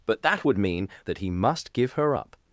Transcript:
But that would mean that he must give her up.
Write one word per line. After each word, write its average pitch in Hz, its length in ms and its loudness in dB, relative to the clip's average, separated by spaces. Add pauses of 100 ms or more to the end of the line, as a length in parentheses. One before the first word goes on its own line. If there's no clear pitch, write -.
But 220 160 -2
that 180 240 2
would 139 120 4
mean 95 320 0 (180)
that 85 140 -4
he 95 100 -4
must 104 420 0
give 123 220 -2
her 147 200 0
up. - 240 -6 (160)